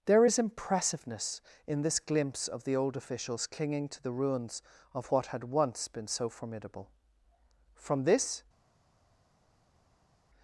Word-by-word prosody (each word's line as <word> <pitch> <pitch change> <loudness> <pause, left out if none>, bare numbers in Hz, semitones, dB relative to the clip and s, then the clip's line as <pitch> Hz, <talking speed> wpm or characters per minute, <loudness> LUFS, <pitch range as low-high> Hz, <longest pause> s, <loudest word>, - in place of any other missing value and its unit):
There 215 +4 +10
is 240 -1 +7
impressiveness 180 - 0 0.3
in 145 -1 0
this 160 0 +3
glimpse 150 -4 0
of 120 - -8
the 135 -1 +1
old 135 0 +1
officials 120 -3 -4
clinging 145 -2 -3
to - - -12
the 130 - -4
ruins 130 -3 -2 0.3
of - - -7
what 130 -2 +4
had 125 -2 -6
once 130 -2 +1
been 115 -2 -10
so 115 +2 -1
formidable. 115 -2 -11 0.8
From 140 -3 -1
this 250 - +4
135 Hz, 130 wpm, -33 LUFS, 120-155 Hz, 0.8 s, There